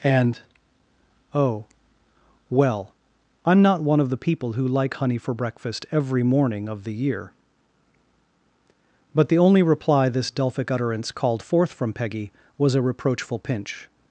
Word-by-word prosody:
"And 130 -4 +3 1.0
Oh, 125 -7 0 0.8
well, 125 -7 +1 0.5
I'm 180 +4 +7
not 195 -4 +5
one 150 0 +3
of 140 -3 +2
the 130 - -2
people 125 -4 -3
who 130 +3 -1
like 135 0 0
honey 125 -3 -1
for 125 +2 -5
breakfast 115 -1 -6
every 130 -5 0
morning 125 -5 +1
of 105 -2 -10
the 110 - -6
year." 130 +5 -4 1.8
But 155 0 +3
the 165 - +4
only 185 +2 +7
reply 150 -5 +3
this 125 -1 -2
Delphic 135 -1 -3
utterance 115 -3 -2
called 115 -4 -2
forth 175 -1 +1
from 120 -4 -4
Peggy 105 -2 -6 0.3
was 140 -2 +3
a 135 - +3
reproachful 125 -1 -2
pinch. 115 -8 -7
130 Hz, 145 wpm, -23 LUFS, 115-145 Hz, 1.8 s, I'm